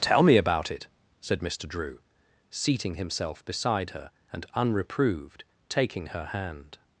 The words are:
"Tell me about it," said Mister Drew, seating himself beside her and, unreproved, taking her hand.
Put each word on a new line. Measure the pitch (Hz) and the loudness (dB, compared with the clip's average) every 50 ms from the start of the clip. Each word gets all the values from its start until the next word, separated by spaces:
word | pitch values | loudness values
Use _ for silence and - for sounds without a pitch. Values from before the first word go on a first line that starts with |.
"Tell | - - 104 120 180 | 4 4 6 8 8
me | 175 127 | 10 8
about | 104 82 87 85 80 76 - | 8 8 4 0 0 -2 -4
it," | 76 69 - - _ _ _ _ _ _ | -8 -10 -10 -18 _ _ _ _ _ _
said | - - 101 85 - | -4 -2 -2 -2 -2
Mister | 82 - - - | -6 -6 -6 -10
Drew, | 73 - 87 80 71 64 - _ _ _ _ _ _ _ _ _ _ | -8 -6 -6 -6 -6 -10 -14 _ _ _ _ _ _ _ _ _ _
seating | - - - 151 139 113 - 98 85 | -10 -4 0 0 0 0 -2 -6 -6
himself | 78 95 85 - - 92 80 78 - _ | -6 -6 -6 -4 -4 -4 -6 -6 -8 _
beside | - - - - 123 110 98 92 - | -10 -8 -2 0 0 0 0 -2 -4
her | - 76 69 - _ _ _ _ - | -8 -14 -14 -14 _ _ _ _ -10
and, | 87 - - - | -10 -10 -4 -2
unreproved, | 117 120 120 110 98 92 _ - - 139 120 92 76 71 71 - - - _ _ _ _ _ | 0 2 2 2 0 -2 _ 0 2 2 2 2 -2 -8 -14 -18 -20 -20 _ _ _ _ _
taking | - 143 135 110 - 98 82 | 0 0 0 0 -2 -8 -8
her | 76 - 85 78 | -6 -8 -8 -8
hand. | 76 - 101 95 90 78 71 69 73 - _ _ _ _ _ | -6 -6 -6 -6 -6 -8 -10 -14 -18 -20 _ _ _ _ _